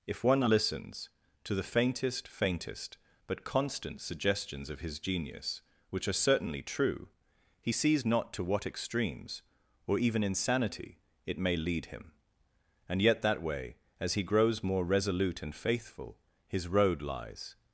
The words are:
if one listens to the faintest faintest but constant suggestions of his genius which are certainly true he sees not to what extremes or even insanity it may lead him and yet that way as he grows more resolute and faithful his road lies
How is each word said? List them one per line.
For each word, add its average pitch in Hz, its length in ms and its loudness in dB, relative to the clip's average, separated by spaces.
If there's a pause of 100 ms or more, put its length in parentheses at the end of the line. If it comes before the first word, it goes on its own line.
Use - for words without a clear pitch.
if - 160 -4
one 135 180 6
listens 107 680 2 (340)
to - 100 -4
the 95 100 0
faintest 127 640 0
faintest - 720 -4 (300)
but - 160 -4
constant 131 580 -2
suggestions 78 680 -2
of 73 100 -6
his 76 200 -6
genius - 640 -4 (280)
which - 180 -4
are - 200 0
certainly 80 340 2
true - 480 -2 (520)
he 120 100 -2
sees 147 360 2
not 113 280 2
to 92 100 -2
what 98 220 0
extremes - 760 -4 (440)
or 98 120 2
even 113 260 2
insanity 110 760 -2 (260)
it 85 120 -4
may 90 200 2
lead 80 280 -2
him - 280 -14 (760)
and 92 140 2
yet 110 180 6
that 107 220 0
way 69 340 -4 (240)
as 92 140 -2
he 101 80 0
grows 107 420 4
more 95 220 2
resolute 95 560 2
and 76 120 -6
faithful 110 640 -4 (300)
his 87 180 -2
road 90 360 4
lies 62 540 -8 (180)